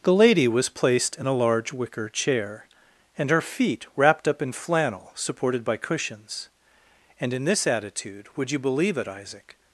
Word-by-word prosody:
The 180 - +5
lady 220 - +7
was 120 +2 +2
placed 125 -1 +2
in 135 - -9
a 135 - +1
large 115 -2 +1
wicker 120 -3 -6
chair, 110 -3 -2 0.5
and 150 -1 -2
her 165 0 +5
feet 255 - -2
wrapped 150 +4 +5
up 150 - +1
in 130 -4 -4
flannel, 155 - -2
supported 130 -2 -2
by 110 - -1
cushions; 110 -8 -6 0.7
and 125 -1 -3
in 130 +1 -4
this 195 +5 +2
attitude 105 -1 -4
would 135 -2 -4
you 145 - 0
believe 145 +9 0
it, - - -4
Isaac? 100 +1 -14
130 Hz, 175 wpm, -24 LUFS, 110-150 Hz, 0.7 s, lady